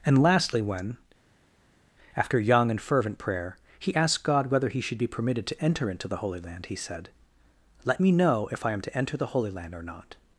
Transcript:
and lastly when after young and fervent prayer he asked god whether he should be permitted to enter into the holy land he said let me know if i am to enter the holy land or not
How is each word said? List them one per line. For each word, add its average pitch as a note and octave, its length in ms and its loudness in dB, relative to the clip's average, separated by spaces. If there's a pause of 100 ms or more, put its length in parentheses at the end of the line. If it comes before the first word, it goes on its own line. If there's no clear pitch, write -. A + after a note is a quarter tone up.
and C#3 160 6
lastly E3 400 4
when G2+ 360 -6 (1200)
after - 240 0
young A#2 300 4
and A2 100 -2
fervent G#2+ 380 0
prayer F2+ 400 -6 (200)
he - 180 -4
asked D#3 280 0
god C#3 260 2
whether C3 180 2
he B2+ 120 -2
should A2+ 180 -6
be A#2 100 0
permitted A#2 400 -2
to - 140 -6
enter D#3 280 0
into F#2 180 -8
the F#2+ 100 -4
holy F#2 220 -4
land F2 260 -12
he F#2+ 100 -6
said E2+ 340 -12 (760)
let B2+ 180 0
me F#3 120 6
know D#3+ 400 4
if A2 140 -6
i A2+ 60 2
am G2+ 100 -2
to - 160 -6
enter C3+ 200 -2
the C3 100 -2
holy A2 240 0
land F2 220 -10
or E2+ 80 -10
not E2+ 340 -14 (240)